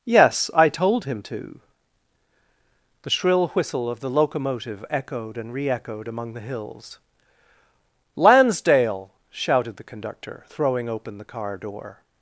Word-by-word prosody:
"Yes, 235 -2 +6
I 160 -1 +7
told 190 - 0
him 125 -6 -6
to." - - -11 1.4
The - - -9
shrill 180 -1 +2
whistle 145 -10 -3
of 120 -2 -7
the 135 - -6
locomotive 135 -7 -2
echoed 125 -6 -6
and 115 +1 -9
re 140 +2 -3
echoed 115 -3 -6
among 115 0 -9
the 120 - -12
hills. 110 -2 -11 1.2
"Lansdale!" 160 - +5 0.2
shouted 120 -5 -1
the - - -19
conductor, - - -12
throwing 130 -5 -2
open 110 -2 -8
the 105 - -15
car 105 -3 -8
door. 105 +1 -13
120 Hz, 135 wpm, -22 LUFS, 110-150 Hz, 1.4 s, I